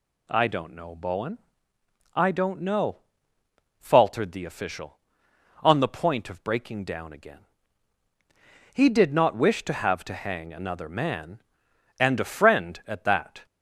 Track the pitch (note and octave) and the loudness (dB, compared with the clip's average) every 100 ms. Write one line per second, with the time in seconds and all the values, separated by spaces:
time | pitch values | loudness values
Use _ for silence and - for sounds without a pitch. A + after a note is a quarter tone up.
0 | _ _ _ A2 A#2 F#2+ D#2+ E2+ E2+ E2+ | _ _ _ 0 0 -2 -8 -14 -16 -8
1 | F2+ F#2 C3 A#3 _ _ _ _ _ _ | -6 -4 -6 -10 _ _ _ _ _ _
2 | _ - F#3 F3 F#3+ F#3 F#3 G#3 C#3 - | _ 0 0 0 -4 -4 -4 -2 -2 -6
3 | _ _ _ _ _ _ _ _ - C#3 | _ _ _ _ _ _ _ _ 6 6
4 | G#2 - G2 F#2+ E2+ - F2 - D2+ _ | 6 0 -8 -8 -12 -10 -10 -10 -14 _
5 | _ _ _ _ _ - D#3 D3+ C3 - | _ _ _ _ _ 0 2 4 2 0
6 | E3+ C3 - F#2+ - A#2 - G#2+ F#2+ E2 | -2 -2 -6 -10 -4 -4 -4 -10 -8 -10
7 | D#2+ C#2+ D2 D2 _ _ _ _ _ _ | -12 -16 -20 -20 _ _ _ _ _ _
8 | _ _ _ _ _ _ _ - C4+ A3+ | _ _ _ _ _ _ _ 2 4 6
9 | D#3+ D3+ D#3+ G#2+ E3 - - C#3+ G2+ F#2 | 4 4 2 4 2 2 -6 -2 0 -2
10 | - F#2+ G2+ F2 E2 D#2+ F#2+ F2 D#2 F2+ | -4 -10 -8 -8 -10 -10 -8 -8 -8 -6
11 | D#3+ F2+ D#2 G#2 _ _ _ _ _ _ | -6 -6 -10 -18 _ _ _ _ _ _
12 | C3 A#2+ G2+ - G#3+ F3+ E2+ F2 - G#2 | 2 2 -4 4 6 6 -2 -14 -12 -4
13 | - F#2+ - - _ _ | 0 0 0 -20 _ _